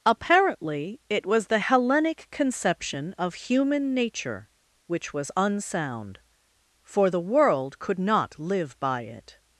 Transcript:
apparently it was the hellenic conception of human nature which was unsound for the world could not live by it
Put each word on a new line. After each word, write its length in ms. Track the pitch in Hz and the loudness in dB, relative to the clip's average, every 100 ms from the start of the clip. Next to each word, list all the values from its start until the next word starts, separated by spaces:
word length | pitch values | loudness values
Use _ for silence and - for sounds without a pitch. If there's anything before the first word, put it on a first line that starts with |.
apparently 920 | 220 226 - 339 247 214 160 147 160 233 _ | 2 0 4 4 4 0 -4 -4 -6 -10 _
it 180 | 208 180 | -2 2
was 200 | 220 196 | 0 2
the 120 | 220 | 0
hellenic 680 | - 254 247 285 320 320 - | 4 4 4 2 2 -2 -12
conception 840 | - 269 - 190 170 - 143 156 - | -2 -2 0 -2 -2 -6 -8 -8 -4
of 160 | 180 | -6
human 600 | - - 254 277 285 277 | -6 0 2 2 0 0
nature 560 | 254 233 - 135 101 107 _ _ _ - | -2 -2 -4 -8 -8 -12 _ _ _ -6
which 260 | 170 - | -6 -4
was 160 | 147 139 - | -6 -4 0
unsound 840 | 202 202 - 180 147 117 104 95 _ _ _ _ _ _ | 0 -2 -4 -6 -4 -8 -12 -16 _ _ _ _ _ _
for 260 | _ 208 196 | _ 2 2
the 100 | 175 | 2
world 580 | 175 269 277 143 131 - | 0 4 4 2 -2 -8
could 200 | - 185 | -6 -2
not 400 | 185 214 131 - | 2 0 0 -8
live 400 | 160 196 147 - | -4 -4 -4 -4
by 240 | 135 127 | -2 -2
it 360 | 110 113 - - _ | -6 -16 -20 -20 _